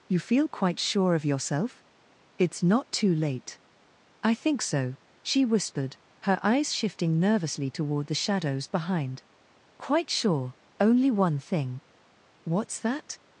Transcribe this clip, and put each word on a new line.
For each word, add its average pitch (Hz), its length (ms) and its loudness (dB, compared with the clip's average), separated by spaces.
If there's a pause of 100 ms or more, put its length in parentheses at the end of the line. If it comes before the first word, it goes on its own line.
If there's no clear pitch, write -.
"You 180 120 0
feel 269 280 2
quite 180 320 -2
sure 185 360 2
of 151 100 -2
yourself? 143 580 -2 (540)
It's - 240 0
not 208 300 2
too 196 240 2
late" 147 440 -4 (640)
"I 226 100 4
think 277 280 0
so," 131 340 -2 (260)
she 269 240 2
whispered, 175 520 -2 (240)
her 190 220 0
eyes 262 300 2
shifting 165 460 0
nervously 165 520 0
toward 147 360 -2
the 156 80 -4
shadows 151 520 -2
behind. 160 560 -4 (540)
"Quite 320 320 -2
sure, 139 460 0 (240)
only 247 320 4
one 185 280 2
thing" 135 420 -4 (600)
"What's 175 360 -4
that?" - 400 -6 (220)